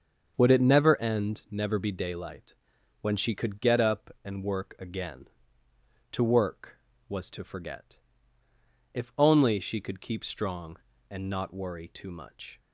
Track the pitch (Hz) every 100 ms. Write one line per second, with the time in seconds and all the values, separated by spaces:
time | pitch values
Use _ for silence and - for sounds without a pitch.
0 | _ _ _ - 123 131 127 143 151 -
1 | 113 110 104 107 _ 104 104 104 104 92
2 | 90 87 85 73 - _ _ _ _ _
3 | 107 101 - 104 113 101 120 120 110 110
4 | - - 98 98 98 95 - - 92 92
5 | 87 64 - _ _ _ _ _ _ _
6 | _ - 117 120 98 - - _ _ _
7 | _ 135 - - 92 95 80 67 _ -
8 | _ _ _ _ _ _ _ _ _ 123
9 | 120 - 147 151 127 104 - 110 98 95
10 | - 110 - - 101 87 82 - _ _
11 | _ 95 95 95 95 95 92 85 85 -
12 | 95 87 62 _ - - _